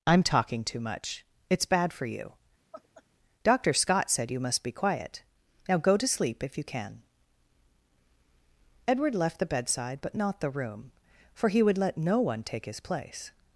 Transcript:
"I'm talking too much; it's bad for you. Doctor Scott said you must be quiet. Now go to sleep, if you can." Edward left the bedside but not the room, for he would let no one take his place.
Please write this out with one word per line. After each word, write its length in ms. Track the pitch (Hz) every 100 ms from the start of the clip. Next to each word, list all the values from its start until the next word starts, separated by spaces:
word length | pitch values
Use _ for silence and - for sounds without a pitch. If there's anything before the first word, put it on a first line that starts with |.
| -
"I'm 160 | 175
talking 400 | - 135 - 117
too 160 | 110 120
much; 480 | 113 101 - - _ _ _
it's 200 | 185 -
bad 260 | 180 175
for 140 | - 120
you. 260 | 107 107 _ _ _ _ - _ - _ _ _ _
Doctor 300 | 208 254 -
Scott 360 | 135 - 190 -
said 220 | - 117
you 80 | 123
must 240 | 127 -
be 80 | 127
quiet. 540 | - 202 151 - - _ _ _ _ -
Now 100 | 180
go 200 | 190 202
to 100 | 262
sleep, 340 | - 151 113
if 160 | 135 -
you 60 |
can." 400 | 147 127 101 110 _ _ _ _ _ _ _ _ _ _ _ _ _ _ _ _ _ _ -
Edward 260 | 262 302
left 260 | 214 165 -
the 140 | 175
bedside 460 | 131 120 - 123 139
but 140 | -
not 260 | 208 202 -
the 120 | 147
room, 400 | 139 120 104 131 _ _ _ _
for 160 | - 226
he 140 | 214
would 160 | 208 190
let 180 | 190 -
no 220 | 160 226
one 240 | 202 110
take 220 | 110 113 -
his 140 | 107
place. 520 | - 165 - - - _ _